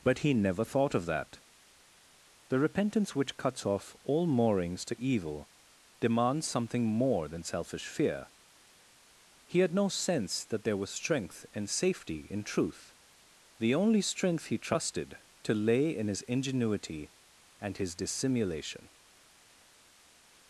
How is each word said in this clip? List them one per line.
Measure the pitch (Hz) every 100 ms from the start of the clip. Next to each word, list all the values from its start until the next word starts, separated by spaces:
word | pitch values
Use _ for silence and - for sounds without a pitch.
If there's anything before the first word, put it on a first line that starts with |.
But | 127 127
he | 151
never | 123 98 90
thought | 113 135 143
of | 117
that. | 85 76 67 - - - - - - - - - - - -
The | 131
repentance | 156 - 208 220 196
which | 139 131 -
cuts | 135 -
off | 101 98 - -
all | - 151 175
moorings | 123 113 101 87 90
to | - 117
evil, | 127 117 80 76 71 - - - - -
demands | 117 117 120 147 -
something | 131 117 123
more | 113 110 131 101 76
than | 82
selfish | - 90 82 80
fear. | - - 135 69 65 - - - - - - - - - - -
He | - 175
had | 180
no | 185 196
sense | - - 165 92 -
that | - 110
there | 113 101
was | 98
strength | - - 147 87 - -
and | 110 104
safety | - 185 - - 78 71
in | 101
truth; | 104 - 98 - - - - - - - - -
the | 113
only | 139 214 214
strength | - - 185 165 -
he | -
trusted | - 160 - 87 69 - - -
to | -
lay | 110 107 120 160
in | 127 107
his | 95
ingenuity | - 123 135 131 113 101 - 78 73 - - - - -
and | 104 95
his | 95
dissimulation. | 85 92 - 135 123 98 78 - - - - - - - - - - - - - - - - - -